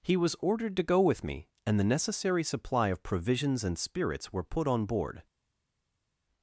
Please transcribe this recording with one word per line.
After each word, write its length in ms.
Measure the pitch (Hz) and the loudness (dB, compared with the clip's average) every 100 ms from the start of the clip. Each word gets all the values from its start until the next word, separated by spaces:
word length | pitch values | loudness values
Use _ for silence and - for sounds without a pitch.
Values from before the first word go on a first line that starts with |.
He 140 | - 180 | 2 2
was 180 | 170 - | 2 0
ordered 360 | 170 220 226 190 | -2 -2 -2 -2
to 60 | |
go 160 | 165 185 | 2 4
with 240 | 185 120 | 4 2
me, 260 | 76 69 - _ | -4 -8 -12 _
and 160 | - 104 | 0 4
the 120 | 98 | 4
necessary 520 | 139 - - 196 180 | 2 0 -2 -2 0
supply 440 | 156 131 - 127 104 | -2 -6 -2 0 2
of 160 | 90 | 0
provisions 600 | - 92 90 127 143 131 | -2 -2 0 0 0 0
and 140 | 92 82 | -2 -4
spirits 560 | - 185 135 69 - | -6 -4 -4 -4 -6
were 100 | 95 | -6
put 240 | 87 160 147 | -4 -4 0
on 200 | 120 104 | 0 0
board. 340 | 113 71 - - _ _ _ _ _ _ _ _ _ _ _ | -2 -4 -8 -20 _ _ _ _ _ _ _ _ _ _ _